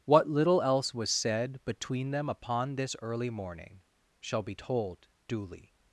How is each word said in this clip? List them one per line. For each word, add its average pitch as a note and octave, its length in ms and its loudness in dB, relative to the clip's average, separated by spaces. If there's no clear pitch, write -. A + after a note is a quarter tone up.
What D3+ 220 8
little D#3 340 6
else C3+ 320 2
was A2+ 160 -2
said B2 560 0
between B2+ 460 -4
them C#3+ 180 -2
upon B2 460 -2
this C3 260 -4
early A#2 280 -2
morning F#2+ 520 -10
shall - 220 -2
be G2+ 140 -8
told G#2 560 -4
duly. F#2+ 480 -8